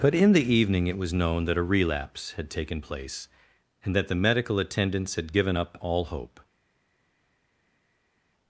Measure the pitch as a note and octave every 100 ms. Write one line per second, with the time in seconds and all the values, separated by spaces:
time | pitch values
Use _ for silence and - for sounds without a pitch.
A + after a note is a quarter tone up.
0 | C#3 E3 G3+ F3+ B2 A#2 G#2 F#2 F2 F#2+
1 | F2+ F2+ E2+ E2+ E2+ E2+ F2 G2 E2+ D2
2 | C#2 - - - D2 - D2+ D#2 - C#2+
3 | C2+ - - _ _ _ _ _ G2+ F#2+
4 | F#2+ F2+ G#2 A#2+ A#2+ G2+ F2+ - F#2+ F#2+
5 | F#2 - E2 G2 F#2+ F2 F2 - F2+ E2+
6 | E2 D2+ A#1 - _ _ _ _ _ _
7 | _ _ _ _ _ _ _ _ _ _
8 | _ _ _ _